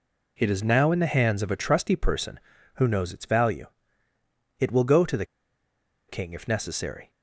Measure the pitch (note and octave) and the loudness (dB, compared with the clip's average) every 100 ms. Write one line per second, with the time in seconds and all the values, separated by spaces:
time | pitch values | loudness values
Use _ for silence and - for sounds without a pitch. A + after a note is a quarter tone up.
0 | _ _ _ _ G#2+ F#2+ A2 A#2+ D3+ F3 | _ _ _ _ 0 0 2 2 2 2
1 | E3 C3+ A#2 G2+ G2 G2 - - - F3+ | 0 2 2 0 -2 -4 0 0 2 0
2 | - D2 - - _ _ _ - B2+ G2+ | 0 0 -6 -14 _ _ _ -2 0 0
3 | F2+ - - A2 A#2 D2+ - _ _ _ | -4 -8 -2 2 2 -2 -12 _ _ _
4 | _ _ _ _ _ _ C3 B2 B2 D3+ | _ _ _ _ _ _ 0 2 4 4
5 | F3 A2+ F#2 _ _ _ _ _ _ _ | 4 -2 -6 _ _ _ _ _ _ _
6 | _ - F2+ F2 - G#2+ - - D#2 - | _ -10 -10 -10 -4 -4 -4 -6 -8 -10
7 | - _ | -18 _